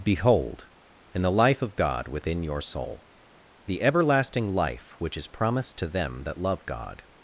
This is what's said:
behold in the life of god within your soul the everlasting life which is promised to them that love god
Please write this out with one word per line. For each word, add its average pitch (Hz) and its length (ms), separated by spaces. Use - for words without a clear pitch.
behold 95 680
in 90 80
the 92 100
life 117 300
of 113 140
god 65 320
within 82 340
your 73 200
soul 60 480
the 92 160
everlasting 135 720
life 78 440
which 82 180
is 76 100
promised 120 520
to 85 100
them 73 340
that 71 160
love 92 260
god 58 380